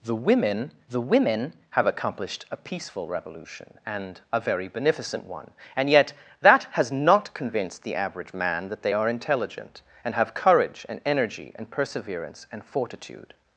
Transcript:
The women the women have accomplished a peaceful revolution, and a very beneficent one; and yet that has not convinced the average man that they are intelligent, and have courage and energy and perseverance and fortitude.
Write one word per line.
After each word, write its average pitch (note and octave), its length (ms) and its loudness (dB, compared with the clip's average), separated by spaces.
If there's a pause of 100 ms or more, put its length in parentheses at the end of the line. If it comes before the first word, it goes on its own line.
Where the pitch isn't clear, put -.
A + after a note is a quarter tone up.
The A#2 120 -2
women B2 560 2 (180)
the B2 120 -2
women C#3 520 0 (180)
have A#2+ 160 2
accomplished - 640 -4
a - 60 -8
peaceful - 500 -8
revolution, E2 600 -10 (180)
and G2 340 -8 (140)
a A#2 80 0
very F#2+ 260 -2
beneficent B2 580 -2
one; F2 260 -12 (260)
and C3+ 120 0
yet D3 240 6 (280)
that A3+ 300 8
has C3 200 0
not D#3+ 420 4
convinced G#2+ 500 -4
the G#2 120 -6
average F2+ 380 -6
man F2+ 360 -2
that G2+ 140 -8
they G2+ 120 0
are G#2+ 160 2
intelligent, A#2+ 760 -4 (220)
and A#2 100 -4
have A2+ 200 0
courage D#3 540 4
and G#2+ 160 -6
energy A#2+ 520 -2
and A2+ 140 -12
perseverance G2 840 -6
and A2 120 -12
fortitude. - 680 -8 (240)